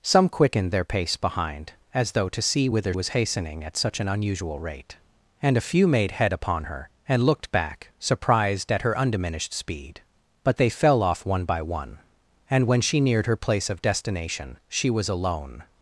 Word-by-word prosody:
Some 185 -1 +6
quickened 115 - +2
their 95 -3 0
pace 85 -3 -1
behind, 75 0 -4 0.2
as 125 -4 0
though 95 - +1
to 115 - -6
see 135 +4 +3
whither 110 -6 0
was 90 0 -2
hastening 85 -9 -2
at 80 - -10
such - - 0
an - - -2
unusual 95 -6 -3
rate; 80 -4 -11 0.4
and 140 -4 +3
a 115 - 0
few 185 +2 +5
made 105 - +2
head 105 0 +2
upon 90 -3 -3
her, - - -10 0.2
and 125 -2 +3
looked 155 -2 +1
back, - - -2
surprised 100 -5 +1
at - - +1
her 115 -3 +1
undiminished 95 -11 -2
speed; 70 -5 -8 0.5
but - - +3
they - - +5
fell - - +4
off - - 0
one 95 -1 -1
by 85 -1 -2
one; 85 +2 -7 0.5
and 130 -1 +4
when 125 0 +4
she 145 +6 +3
neared 120 -5 +3
her 115 - +3
place 105 -1 -1
of 95 -5 -6
destination, 95 -5 -3
she 135 - 0
was 110 -3 0
alone. 85 -9 -4
100 Hz, 190 wpm, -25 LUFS, 85-120 Hz, 0.5 s, Some